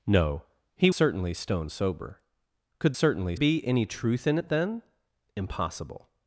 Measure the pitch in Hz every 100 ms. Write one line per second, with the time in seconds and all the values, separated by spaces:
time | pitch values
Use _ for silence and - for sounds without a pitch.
0 | - 98 78 73 - _ _ _ 185 180
1 | 151 92 90 87 - 92 78 - 98 87
2 | - - _ _ _ _ _ _ 160 127
3 | 156 92 90 87 147 160 123 127 107 -
4 | 113 123 156 156 170 156 185 226 _ _
5 | _ _ _ - 95 - 82 - 69 -
6 | _ _